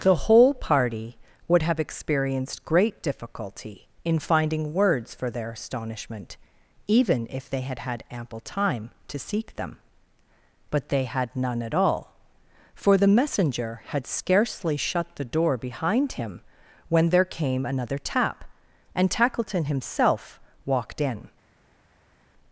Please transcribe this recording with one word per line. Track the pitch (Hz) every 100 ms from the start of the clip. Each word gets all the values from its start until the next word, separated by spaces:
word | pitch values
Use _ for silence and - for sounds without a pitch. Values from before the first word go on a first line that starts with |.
The | 190
whole | 165 - 226 254
party | 277 - 143 123 113 113 - - _ -
would | 170
have | 160 160
experienced | 151 - - 143 135 131 131 -
great | - 160 220 -
difficulty | 160 - 117 - 101 - 113 101 _ _
in | 170 165
finding | - 160 156 156 151
words | 160 202 135 113
for | - 123
their | 117 113
astonishment, | 113 - 120 113 110 - 110 - - - _ _ _ -
even | 226 233 127 113
if | 131 -
they | 131
had | 131 127
had | 131 120 -
ample | 123 117 113
time | - - 202 123 113 _ -
to | 143
seek | - 208 - -
them. | 87 - _ _ _ _ _ _ _ _ _
But | 147 -
they | 139
had | 127 131 123
none | 127 127 120
at | 117
all; | 160 185 90 - _ _ _ _ - - -
for | 196 196
the | 196
messenger | 208 294 - 160 123 113 113 -
had | 143 -
scarcely | - - 185 226 - 170 147
shut | - 175 170 -
the |
door | 131 156 165 127
behind | 127 117 165 226 277
him, | - 110 90 - - - - -
when | 165 165
there | 180 185
came | - 143 131
another | 135 135 120 139
tap, | - 254 185 - - - _ _ _
and | - 185
Tackleton | - 247 - 220 185
himself | 147 139 - - 240 110 - - - _ -
walked | 135 113 -
in. | 143 110 - _ _ _ _ _ _ _ _ _ _ _ _